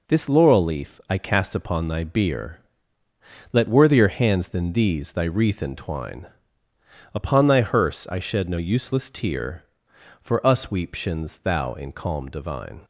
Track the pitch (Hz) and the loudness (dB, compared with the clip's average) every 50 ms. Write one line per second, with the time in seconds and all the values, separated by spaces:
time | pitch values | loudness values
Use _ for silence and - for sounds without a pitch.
0 | _ _ 147 160 - - 139 156 170 156 123 98 85 80 80 71 71 - - - | _ _ 0 0 0 2 4 6 6 8 6 6 4 0 -2 -4 -8 -10 -14 -20
1 | - - 92 95 - - 110 98 95 - - 95 - - 87 82 82 80 80 82 | -6 -4 -4 -4 -2 0 0 0 0 0 -6 -6 -4 -2 -4 -2 -2 -2 -4 -4
2 | 82 80 - 110 101 87 69 55 53 69 82 _ _ _ _ _ _ _ _ _ | -6 -2 0 0 0 0 -2 -4 -8 -10 -14 _ _ _ _ _ _ _ _ _
3 | _ _ _ _ _ - - - - - - 120 113 107 110 135 151 151 147 123 | _ _ _ _ _ -20 -20 -20 -16 0 0 0 2 4 6 6 6 8 8 6
4 | 107 95 - - 123 110 98 92 90 - - 90 87 87 85 117 113 101 82 76 | 6 4 4 0 2 2 2 0 0 -2 -4 -4 -4 -2 0 0 2 2 0 -2
5 | 71 - - 87 85 85 82 104 113 107 98 - - 69 67 - - - 80 69 | -6 -6 -6 -4 -4 -2 0 0 0 0 0 -2 -6 -6 -6 -10 -8 -8 -8 -6
6 | 60 50 50 - - - _ _ _ _ _ _ _ _ _ _ _ _ - - | -8 -8 -12 -14 -16 -18 _ _ _ _ _ _ _ _ _ _ _ _ -20 -20
7 | - _ - 107 - - 139 135 143 143 135 131 110 - - 120 92 76 - - | -20 _ -8 -8 -4 2 4 4 6 6 4 4 2 2 2 2 2 2 -2 -6
8 | - - 90 92 - - - 101 92 87 90 85 85 87 107 127 - - 135 131 | -10 -8 -8 -6 -6 -2 -2 -2 -2 -2 -2 -4 -2 -2 -2 -2 -2 -2 -4 -4
9 | - - - - - 95 71 64 58 65 85 82 _ _ _ _ _ _ _ _ | -4 -6 -10 -6 -4 -4 -4 -4 -6 -8 -10 -12 _ _ _ _ _ _ _ _
10 | - - - _ _ - 120 113 - 131 127 - - - 101 92 85 - - - | -20 -20 -20 _ _ -2 -2 2 4 2 2 2 0 -4 -4 -4 -4 -4 -8 -6
11 | - 101 82 80 80 80 - _ _ 92 87 78 65 64 58 - 71 69 - - | -4 -4 -4 -4 -4 -8 -10 _ _ -2 -2 -2 -2 -4 -6 -8 -12 -12 -12 -8
12 | - 90 80 73 67 69 - 76 69 85 73 62 50 50 - - - | -6 -4 -4 -4 -6 -8 -10 -10 -8 -8 -8 -8 -10 -12 -16 -16 -18